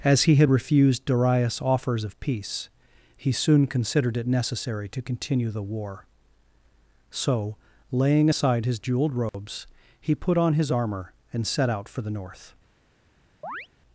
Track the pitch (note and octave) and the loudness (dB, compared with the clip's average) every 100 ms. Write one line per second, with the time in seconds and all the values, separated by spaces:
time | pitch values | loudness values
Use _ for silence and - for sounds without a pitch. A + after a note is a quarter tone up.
0 | C#3+ C#3 - C#3+ D3 C3 - D3 C#3 B2 | 4 4 6 6 6 4 4 4 4 2
1 | - B2 B2 B2 A#2+ - C3 C3 - A#2 | 0 0 2 2 0 -2 -2 -2 0 -4
2 | G#2+ - - A2+ G2+ - - _ _ _ | -6 -6 -6 -6 -8 -12 -12 _ _ _
3 | _ _ C#3 B2 - D3+ C#3 B2 A2+ D3+ | _ _ -4 -2 4 4 4 0 0 0
4 | B2 A#2 A#2 B2+ A#2 A2+ - G#2+ G2+ C3 | 0 -2 0 0 -2 -6 -6 -8 -8 -10
5 | A#2+ A#2+ - C3 A2+ G#2+ G2+ A2 G#2 G2 | -8 -8 -2 -2 -2 -4 -6 -8 -8 -12
6 | - _ _ _ _ _ _ _ _ _ | -18 _ _ _ _ _ _ _ _ _
7 | _ - - A#2+ G#2 G#2+ _ _ _ B2+ | _ -6 -2 -2 -4 -10 _ _ _ 0
8 | C#3 D3+ D#3 - C#3 A#2+ A#2 A2+ - B2 | 2 4 4 2 0 0 0 -4 -2 0
9 | D3+ B2 A2+ G2+ G#2 - - _ _ _ | 0 -2 -4 -6 -12 -16 -18 _ _ _
10 | - D3+ - E3+ E3+ D#3 C#3+ B2 A2+ G2 | -4 -2 0 2 2 2 0 0 -2 -4
11 | F#2 _ _ A#2 A2 - B2+ G#2 G2+ - | -8 _ _ -6 -4 0 0 -2 -6 -8
12 | G#2+ G#2+ F#2 - - _ _ _ _ _ | -6 -6 -8 -16 -20 _ _ _ _ _
13 | _ _ _ _ F5+ - - _ _ | _ _ _ _ -14 -14 -16 _ _